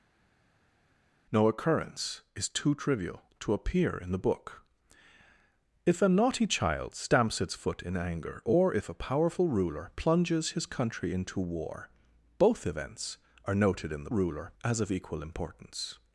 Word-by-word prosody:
No 110 0 +6
occurrence 110 - 0
is - - -1
too 145 -1 +2
trivial 135 - -2 0.2
to - - 0
appear 165 - +1
in 90 +1 -10
the 95 - -1
book. - - -2 1.2
If 175 0 +4
a 200 - +7
naughty 225 +4 +5
child - - 0
stamps - - +3
its - - -2
foot - - -4
in 90 +2 -4
anger, 85 -2 -5
or 180 +2 +5
if 105 -1 -1
a 85 - -8
powerful 170 - +1
ruler 95 - -1
plunges 165 -1 +3
his 170 -1 -3
country 115 -8 -3
into 95 +2 -4
war, 85 -4 -5 0.5
both - - +5
events - - -5 0.3
are 100 - 0
noted 95 -5 +2
in 75 -1 -7
the - - -12
ruler, 90 -8 -1
as 115 -1 +1
of 105 - -1
equal 85 -5 -4
importance. 80 +3 -8
105 Hz, 150 wpm, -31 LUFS, -, 1.2 s, a